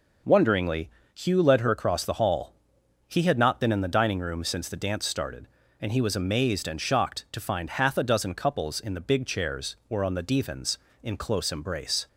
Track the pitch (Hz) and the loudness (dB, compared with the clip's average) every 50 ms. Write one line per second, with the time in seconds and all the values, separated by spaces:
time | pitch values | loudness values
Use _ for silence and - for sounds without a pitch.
0 | _ _ _ _ _ 120 165 208 170 113 104 92 90 85 80 80 82 - _ _ | _ _ _ _ _ 6 6 6 8 6 6 4 2 0 -2 -2 -4 -8 _ _
1 | _ _ _ - - 175 180 185 175 139 135 120 117 117 107 - - 110 90 85 | _ _ _ -6 -2 2 2 4 6 6 6 6 6 2 0 2 2 0 0 0
2 | - - 95 - 113 98 87 67 - - _ _ _ _ _ _ _ _ _ _ | -2 -4 0 2 2 2 2 0 -4 -10 _ _ _ _ _ _ _ _ _ _
3 | _ _ - 175 165 180 151 120 120 123 - - 131 113 110 101 95 90 85 107 | _ _ 0 2 2 4 4 4 4 4 4 2 0 2 2 2 0 2 2 2
4 | 113 110 98 90 90 85 85 85 85 - - 90 82 - - 85 - 98 107 104 | 2 2 0 -2 -2 -4 -4 -4 -4 -4 -4 -4 -6 -6 -8 -6 -4 -4 -4 -2
5 | - - - - 73 67 62 62 - _ _ _ _ _ _ _ 113 107 110 131 | -4 -4 -4 -4 -4 -6 -8 -12 -16 _ _ _ _ _ _ _ -6 -2 0 0
6 | 123 104 92 104 90 92 104 120 131 123 104 92 - 85 80 78 - - 135 120 | 0 0 0 0 0 0 2 2 2 2 0 -2 -4 -6 -6 -6 -2 0 2 2
7 | 98 - - - - _ - 113 - - 104 90 85 80 - - 131 135 135 185 | 2 0 -4 -14 -14 _ -12 -10 -6 -4 -4 -4 -4 -6 -2 0 0 2 2 0
8 | 139 117 117 107 - 95 85 - - 143 - - 80 78 76 - - 110 92 87 | 0 2 0 0 0 -4 -6 -2 -2 -2 -2 -2 -6 -4 -6 -6 -6 -6 -6 -6
9 | 85 - 135 135 127 - - 98 90 76 69 65 67 - - _ _ _ 113 101 | 0 0 0 0 0 -4 -4 -2 -2 -2 -4 -6 -8 -10 -12 _ _ _ -2 -2
10 | 98 95 92 90 85 - 131 139 - - 71 65 64 - - - _ _ _ _ | 0 0 0 -2 -2 -2 -2 -2 -2 -4 -8 -8 -6 -6 -6 -6 _ _ _ _
11 | - 113 104 - - - 113 87 - - - 76 80 92 87 73 67 - - - | -8 -8 -8 -6 -4 -2 -2 -2 -2 -4 -6 -6 -6 -6 -6 -6 -4 -4 -4 -4
12 | - _ _ | -4 _ _